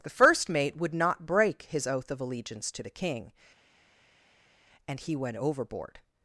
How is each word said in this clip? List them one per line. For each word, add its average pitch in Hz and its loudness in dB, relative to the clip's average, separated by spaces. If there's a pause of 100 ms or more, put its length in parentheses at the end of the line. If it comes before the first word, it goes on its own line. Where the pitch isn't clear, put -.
The - -12
first - 6
mate 143 0
would 160 -2
not 170 0
break 190 2
his - -4
oath 131 -4
of 135 -6
allegiance 120 -8
to 113 -10
the 101 -10
king, 131 -6 (1500)
and 139 -8
he 160 -4
went 123 -4
overboard. 120 -4 (240)